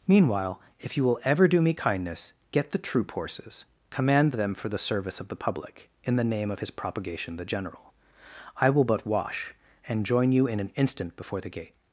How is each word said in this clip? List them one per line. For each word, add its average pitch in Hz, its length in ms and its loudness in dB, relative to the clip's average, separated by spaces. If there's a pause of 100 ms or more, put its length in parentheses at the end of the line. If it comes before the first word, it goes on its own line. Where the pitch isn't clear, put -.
Meanwhile, 110 520 4 (200)
if - 180 -6
you 139 60 2
will 123 200 2
ever 147 240 6
do 170 140 4
me 165 120 4
kindness, 92 600 -2 (180)
get 143 200 0
the - 60 -4
troop - 340 -2
horses, - 540 -8 (240)
command 139 420 4
them 104 240 -2
for - 140 -8
the 101 100 -4
service 95 400 -4
of 98 80 -12
the - 80 -10
public, - 540 -6 (140)
in 123 120 0
the 123 80 2
name 107 260 -2
of 101 120 -6
his 101 120 -6
Propagation 85 680 -8
the 90 80 -8
General. 95 480 -8 (640)
I 131 120 4
will 139 160 4
but 110 220 0
wash, - 480 -4 (340)
and 110 180 -2
join 123 240 4
you 131 160 4
in 107 140 -2
an 98 160 -6
instant 131 400 -2
before - 240 -8
the 90 80 -10
gate." - 260 -12 (180)